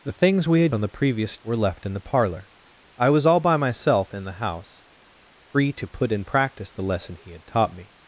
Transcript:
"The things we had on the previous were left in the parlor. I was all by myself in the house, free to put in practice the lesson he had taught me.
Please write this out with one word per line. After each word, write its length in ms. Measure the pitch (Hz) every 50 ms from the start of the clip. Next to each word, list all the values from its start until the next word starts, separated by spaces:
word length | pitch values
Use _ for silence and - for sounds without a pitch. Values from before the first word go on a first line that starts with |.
| _
"The 100 | 139 -
things 360 | - 180 185 190 190 160 160
we 140 | 165 165
had 120 | 170 160
on 80 | 127 107
the 80 | 104
previous 480 | 101 - - 143 135 120 107 110 104 - -
were 140 | - 110 120
left 280 | 113 107 98 90 - -
in 80 | 101
the 80 | 95 98
parlor. 500 | - - - 131 113 95 87 - - _ _ _ _ _ _ _ _ _ _
I 140 | - 120 135
was 160 | 147 151 139
all 140 | 160 170 175
by 160 | 165 175 165
myself 580 | 147 143 127 117 - - 151 123 101 95 - -
in 80 | 101
the 160 | 95 95 92 92
house, 460 | 117 101 85 85 - - - - _ _ _ _ _ _ _ _ _ _ _ _
free 300 | _ _ - 143 139 139
to 160 | 139 - - -
put 240 | - - 131 117
in 120 | 110 101 95
practice 460 | - - 135 135 131 _ - 101 -
the 140 | - - 95
lesson 320 | 95 92 87 - - 87
he 160 | - - 90
had 120 | 82 85 _
taught 300 | - - 117 110 92 87
me. 200 | 90 87 _ _ _ _